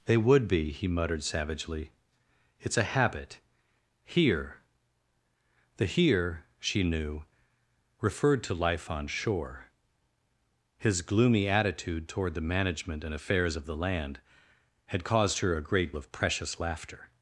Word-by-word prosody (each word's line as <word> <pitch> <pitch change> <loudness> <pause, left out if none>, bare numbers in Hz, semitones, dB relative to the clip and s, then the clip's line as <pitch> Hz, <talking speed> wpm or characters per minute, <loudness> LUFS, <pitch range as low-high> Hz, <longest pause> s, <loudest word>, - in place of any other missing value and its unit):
"They 115 - +5
would 125 +1 +6
be," 80 -6 +1
he 80 +6 -5
muttered 85 -3 -1
savagely. 80 +1 -4 0.7
"It's - - -3
a - - +6
habit... - - 0 0.6
here." - - +2 1.2
The - - +1
"here," 90 - +2
she 100 - +1
knew, 80 -3 -2 0.8
referred 145 -5 +2
to - - -3
life 85 -1 -1
on 75 -5 -5
shore; - - -3 1.1
his 100 -5 +1
gloomy 105 +3 +4
attitude 95 -5 0
toward 90 -3 -3
the 85 - -5
management 85 -2 -2
and 80 -2 -7
affairs 85 +2 0
of 80 -3 -8
the 80 0 -7
land 80 -5 -3 0.7
had - - -4
caused 105 -7 +3
her 90 -4 +1
a 80 - -4
great 85 +1 0
of 75 - -10
precious - - -1
laughter. 85 -1 -7
85 Hz, 130 wpm, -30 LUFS, 80-100 Hz, 1.2 s, would